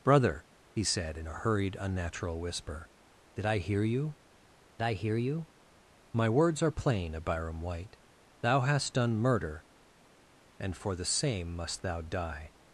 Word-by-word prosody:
"Brother," 135 -5 +6 0.3
he - - 0
said, 80 0 +1
in 80 0 -9
a 80 0 -8
hurried, 100 -3 +1
unnatural 90 -3 -4
whisper, 85 0 -6 0.5
"did 100 - -5
I 110 0 +3
hear 100 +3 0
you 135 +7 0 0.6
I 115 0 +2
hear 110 +3 -1
you?" 150 +7 -1 0.6
"My 115 -1 +4
words 155 +5 +5
are 160 -2 +5
plain, 95 - 0
Abiram 80 0 -3
White: 90 +5 -8 0.4
thou 130 +3 +5
hast 140 +1 +3
done 120 -4 +3
murder, 95 - +1 1.0
and 95 -3 -4
for 100 -3 -3
the 90 -1 -5
same 90 - +1
must 85 -1 -4
thou 85 -3 -4
die!" 80 -3 -6
100 Hz, 150 wpm, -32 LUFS, 85-120 Hz, 1.0 s, Brother